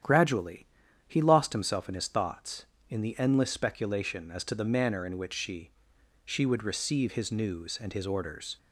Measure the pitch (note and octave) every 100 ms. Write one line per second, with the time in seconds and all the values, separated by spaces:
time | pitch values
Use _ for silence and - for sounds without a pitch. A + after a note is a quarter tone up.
0 | - D3 D#3+ A#2 F2 F2 - _ _ _
1 | _ E3 D#3 D#3 - A2+ F#2 G2 - F#2
2 | - A2 F2 - - - - _ _ A2
3 | A2 - C3 C3+ B2+ - A2+ - G#2+ G2+
4 | G2 F#2+ E2 F2+ - G#2+ G#2+ B2 B2 G2
5 | F2+ F#2 F#2 - - F2 E2+ _ _ _
6 | _ _ - - C3+ A#2+ G#2+ - - C#3+
7 | A#2+ - G#2 A2 G#2+ E2+ E2+ - G#2 G2+
8 | F#2+ G2 E2+ D#2 - - _